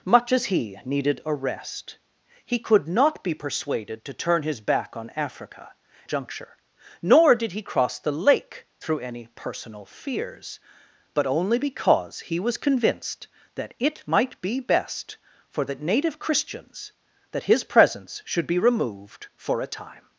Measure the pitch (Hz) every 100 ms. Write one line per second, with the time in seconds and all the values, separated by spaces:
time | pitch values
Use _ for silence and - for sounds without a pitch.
0 | - 233 233 254 - 170 110 101 131 139
1 | 139 139 156 147 131 98 - - - -
2 | _ _ _ _ - 240 - 214 147 190
3 | 294 302 185 151 147 - 143 123 104 110
4 | - 131 170 170 147 123 107 135 107 117
5 | 113 - 147 - 107 - - _ _ _
6 | - 143 123 - - _ _ _ - -
7 | 170 277 330 226 226 185 - 147 123 -
8 | 151 143 226 214 - - _ _ - 156
9 | 123 120 117 - 127 117 120 104 98 -
10 | - 240 95 87 - - _ - _ _
11 | _ - 135 147 190 233 277 - - 110
12 | 90 - - 170 214 226 285 262 220 -
13 | - - - _ _ - 113 - 277 -
14 | - 165 262 - 190 254 247 151 - -
15 | - - _ _ _ - 131 135 151 233
16 | 320 - - 302 - 90 - - - _
17 | _ _ _ 147 - 254 - 233 156 -
18 | 95 - - - 143 175 220 233 127 101
19 | 101 - - _ - 117 135 - 82 -
20 | _